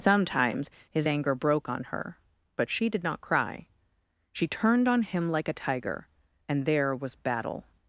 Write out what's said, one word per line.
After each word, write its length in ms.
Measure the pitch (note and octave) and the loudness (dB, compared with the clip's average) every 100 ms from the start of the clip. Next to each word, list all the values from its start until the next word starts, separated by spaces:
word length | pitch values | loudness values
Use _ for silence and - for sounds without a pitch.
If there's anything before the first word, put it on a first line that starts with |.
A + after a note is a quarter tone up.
Sometimes 680 | G3 G3+ F#3 C#3 B2 - C#3+ - _ | 6 4 4 2 0 0 -8 -12 _
his 200 | D#3 D3+ | -2 0
anger 260 | D3 C#3+ | 0 0
broke 340 | C3 D3+ D3+ - | 0 2 0 -2
on 180 | B2+ | -8
her, 340 | - - - - _ _ _ | -6 -8 -8 -12 _ _ _
but 140 | - A#2+ | -4 -4
she 180 | - A3+ | 0 -2
did 160 | G#3 | 0
not 160 | E3+ C#3+ | -4 -6
cry. 480 | - D3+ A2 - - _ _ _ _ _ _ | 0 0 0 -6 -16 _ _ _ _ _ _
She 160 | - E3 | -4 -4
turned 400 | - A3 A#3+ B3 | 2 4 4 4
on 140 | A#3+ | 2
him 300 | G#3+ F3+ E3+ | 2 0 0
like 180 | D#3 - | 0 -2
a 80 | D3+ | -4
tiger, 500 | - C3 B2 D#2 - _ _ _ - | -4 -2 -4 -8 -12 _ _ _ -4
and 180 | C#3+ C3+ | -2 2
there 300 | D3+ C#3 B2+ | 2 0 -2
was 180 | C3+ | -6
battle. 500 | - C3 A#2 - - - _ | -6 -2 -2 -4 -8 -12 _